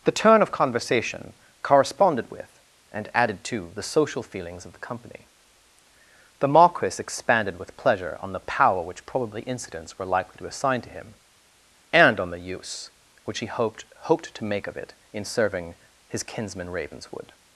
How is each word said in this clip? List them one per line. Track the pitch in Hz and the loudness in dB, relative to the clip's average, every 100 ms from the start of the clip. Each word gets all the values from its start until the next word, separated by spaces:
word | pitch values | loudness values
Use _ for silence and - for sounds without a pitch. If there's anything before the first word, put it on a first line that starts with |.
The | - | 0
turn | - 214 220 | 4 6 6
of | 185 | 4
conversation | - 143 117 - 123 - - - - _ _ | 2 0 0 0 0 0 -10 -14 -20 _ _
corresponded | - 143 127 - 196 131 101 | 4 4 4 4 4 4 -4
with | - - _ _ _ _ | -12 -14 _ _ _ _
and | 107 104 | -8 -2
added | 117 120 95 | 2 2 0
to | - 113 85 | -6 -6 -6
the | 101 | -10
social | - 156 147 135 | 0 0 0 -4
feelings | 110 101 87 87 | -8 -10 -10 -12
of | 87 | -16
the | - | -16
company. | - 120 - - - _ _ _ _ _ _ _ _ _ _ _ | -12 -12 -12 -20 -20 _ _ _ _ _ _ _ _ _ _ _
The | 139 | 6
Marquis | 151 175 - 98 - | 8 8 6 -4 -4
expanded | 101 - - 113 98 87 | -8 -6 2 2 2 -6
with | - - | -14 0
pleasure | 135 101 87 - | 2 2 -2 -8
on | 98 | -8
the | 92 | -8
power | - - 131 92 | -6 4 4 4
which | 85 90 | -4 -10
probably | - 135 113 107 | -6 -4 -4 -6
incidents | - 127 - 82 76 - | -8 -8 -8 -12 -12 -10
were | 92 | -2
likely | 92 90 - | 0 -2 -12
to | 90 | -12
assign | - 135 127 | -4 0 0
to | - | -4
him, | - 107 - _ _ _ _ _ _ _ | -16 -18 -20 _ _ _ _ _ _ _
and | 160 151 101 | 8 8 6
on | 87 | -4
the | 87 | -6
use | 90 90 - - - _ _ _ | -8 -10 -10 -12 -14 _ _ _
which | - - | -10 -8
he | |
hoped | 110 - 113 - - - | -6 -2 -2 -4 -20 -14
hoped | - 165 - | 0 0 0
to | - | -8
make | 110 101 | -4 -4
of | - | -6
it | - - _ _ | -12 -14 _ _
in | 107 | -10
serving | 101 - 104 92 85 - _ _ _ | -4 0 0 0 -8 -14 _ _ _
his | 113 | -10
kinsman | - - 104 95 90 | -8 -8 -8 -8 -6
Ravenswood. | 90 73 - - - - _ _ | -6 -8 -10 -14 -16 -16 _ _